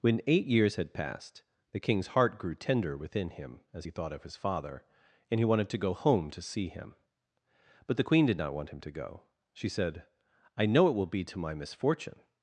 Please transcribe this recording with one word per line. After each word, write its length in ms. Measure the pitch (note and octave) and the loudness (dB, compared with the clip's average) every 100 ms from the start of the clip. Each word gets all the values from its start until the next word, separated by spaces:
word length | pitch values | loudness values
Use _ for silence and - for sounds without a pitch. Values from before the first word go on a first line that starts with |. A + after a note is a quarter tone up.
When 200 | A#2 A2+ - | 4 2 2
eight 180 | E3+ | 2
years 300 | F#3+ A2+ G#2 | 4 4 4
had 180 | - D#2 | 2 -6
passed, 500 | - C#2+ - - - _ _ _ | -6 -8 -8 -14 -20 _ _ _
the 80 | G2+ | -4
King's 280 | - G2+ F2+ | 2 2 2
heart 300 | C3 A#2+ - | 2 2 0
grew 180 | F2+ | -8
tender 420 | D#2 - B2+ E2+ C#2+ | -6 0 0 0 -6
within 320 | D#2+ G#2+ F2 | -6 -4 -4
him 320 | - C2+ B1+ _ | -8 -14 -16 _
as 120 | E2+ | -14
he 80 | E2 | -10
thought 220 | E2+ D#2+ | -8 -8
of 100 | D2+ | -8
his 140 | E2 - | -14 -6
father, 480 | G2 F2 C#2+ C2+ _ _ _ _ _ | -4 -4 -6 -12 _ _ _ _ _
and 100 | A2+ | 0
he 60 | |
wanted 240 | A2+ A2 G2+ | 4 4 2
to 80 | G#2+ | -2
go 160 | F#2+ | -2
home 380 | F2+ D3 A2 D2+ | 2 4 4 0
to 100 | E2 | -10
see 280 | - A2 F#2 | -8 -6 -6
him. 260 | E2 - _ _ _ _ _ _ _ _ _ | -8 -16 _ _ _ _ _ _ _ _ _
But 120 | - B2+ | -4 -2
the 60 | |
Queen 220 | C3 D#3+ | 4 4
did 120 | C#3+ E2+ | 4 2
not 160 | D2+ | -2
want 180 | C#2+ D2 | -4 -8
him 100 | D2 | -12
to 100 | D#2 | -12
go. 320 | D2 A1+ F2 _ _ _ | -10 -10 -14 _ _ _
She 160 | - G2+ | -8 -6
said, 360 | - F2 E2+ - _ _ _ _ - | -2 -4 -4 -18 _ _ _ _ -2
'I 100 | G#2+ | 4
know 200 | B2+ F3+ | 6 6
it 80 | |
will 120 | A2 F2+ | 4 0
be 180 | G2+ | -2
to 120 | F2+ F#2+ | -4 -6
my 160 | D#2+ | -6
misfortune.' 680 | D2+ C#2+ - C3 D#3+ - - _ _ | -6 -10 -2 -2 -2 -6 -16 _ _